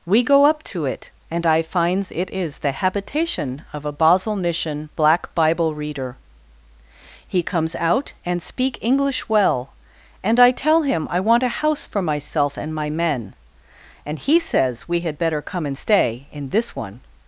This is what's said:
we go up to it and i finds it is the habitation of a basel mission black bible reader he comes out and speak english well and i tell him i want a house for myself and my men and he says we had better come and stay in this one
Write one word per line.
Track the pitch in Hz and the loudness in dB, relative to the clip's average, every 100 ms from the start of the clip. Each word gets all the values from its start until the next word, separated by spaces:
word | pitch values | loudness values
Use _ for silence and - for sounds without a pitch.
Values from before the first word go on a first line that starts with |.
we | - 214 | 2 2
go | 240 277 | 4 6
up | 285 311 | 6 2
to | - 175 | -4 -4
it | 143 - - _ _ | -4 -4 -10 _ _
and | 170 | 0
i | 165 160 | 2 2
finds | 160 185 170 185 196 | 2 0 0 0 -2
it | - 185 | -4 -4
is | 190 170 - | -4 -6 -2
the | 143 | -4
habitation | 135 190 202 196 294 330 - 139 135 - | 0 -2 -2 -4 -2 -2 -2 -4 -6 -8
of | 147 | -6
a | 147 | -6
basel | 147 160 185 - | 2 4 4 2
mission | 208 175 160 165 147 151 - | -2 -2 -2 -4 -6 -8 2
black | 151 170 - | 4 4 0
bible | - 160 165 160 | 0 0 2 -2
reader | 151 151 143 127 120 - - _ - _ - - - - - | -2 -6 -6 -8 -8 -20 -20 _ -20 _ -20 -20 -20 -20 -20
he | - 185 | -4 -2
comes | 165 175 160 | 0 -2 -2
out | - 165 214 - - | -2 0 0 -2 -10
and | 175 175 | -6 -4
speak | - - 262 - | -6 -2 -2 -2
english | 226 269 277 - - | 0 2 0 -4 0
well | 214 190 131 131 - _ - - - | 2 2 0 -4 -16 _ -20 -20 -6
and | 196 233 | 0 4
i | 247 | 4
tell | 254 302 320 | 4 2 2
him | 285 170 156 | 2 0 0
i | 180 | -2
want | 196 233 | 2 2
a | 254 | 2
house | - 302 294 - | 0 0 0 -2
for | 208 | -2
myself | 175 147 - 160 143 - | -2 -2 -2 0 0 0
and | 147 | -4
my | 156 151 | -4 -2
men | 156 170 131 101 - - _ _ - - - | 0 0 -2 -6 -14 -20 _ _ -20 -20 -14
and | - 151 | -8 -6
he | - 330 | 2 2
says | - 180 131 117 - | 2 0 0 -2 -4
we | 170 | -2
had | 165 147 | -2 -2
better | 165 156 | -2 -2
come | - 185 | -4 -4
and | 147 | -4
stay | 139 - 202 127 120 139 | -4 2 2 2 -2 -10
in | 147 135 | -10 -2
this | 190 233 | -2 -2
one | - 101 113 - - | -6 -10 -10 -20 -20